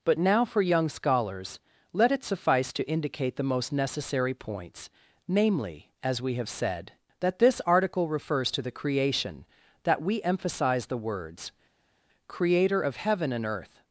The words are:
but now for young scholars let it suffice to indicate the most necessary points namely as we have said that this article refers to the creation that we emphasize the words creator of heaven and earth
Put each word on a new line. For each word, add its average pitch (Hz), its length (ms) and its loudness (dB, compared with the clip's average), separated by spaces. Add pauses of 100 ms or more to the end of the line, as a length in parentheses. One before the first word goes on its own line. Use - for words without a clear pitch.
but 156 140 4
now 196 280 4
for 208 180 2
young 170 260 4
scholars 104 720 -2 (320)
let 226 200 4
it 262 120 -2
suffice 135 480 0
to - 160 -4
indicate 147 480 -2
the 139 60 -4
most 131 300 -2
necessary 135 600 -2
points 95 580 -10 (360)
namely 175 640 0 (140)
as 123 180 0
we 127 140 -2
have 120 120 -4
said 92 440 -4 (260)
that 185 220 -2
this 247 220 6
article 180 460 2
refers 143 440 -2
to 135 100 -4
the 117 100 -6
creation 135 720 -2 (400)
that 165 160 2
we 202 220 -2
emphasize 151 640 0
the 131 100 -4
words 95 560 -8 (760)
creator 185 560 2
of 135 140 -2
heaven 175 360 0
and 117 140 -2
earth 107 320 -6 (120)